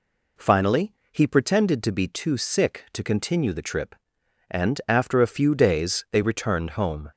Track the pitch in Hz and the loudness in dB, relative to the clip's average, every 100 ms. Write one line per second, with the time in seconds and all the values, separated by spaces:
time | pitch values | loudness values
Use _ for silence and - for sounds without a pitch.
0 | _ _ _ _ - 98 98 127 208 _ | _ _ _ _ 2 4 4 0 -2 _
1 | _ - 151 143 - 202 208 135 113 95 | _ 0 4 4 2 0 2 0 -2 -2
2 | 92 - 165 131 - - 160 - - - | -4 -4 -6 -4 -2 0 -2 -4 -12 -8
3 | - 104 - 175 127 78 - 80 67 - | -2 -4 -2 -2 -2 -4 -6 -6 -6 -12
4 | _ _ _ _ _ 90 90 - - 117 | _ _ _ _ _ -2 -2 -2 0 0
5 | 123 127 120 - 143 143 113 78 87 - | 2 2 2 2 0 4 4 4 -2 -4
6 | - 107 104 - - 87 82 - 92 76 | -2 0 0 -2 -2 -2 -2 -2 -2 -4
7 | 73 | -10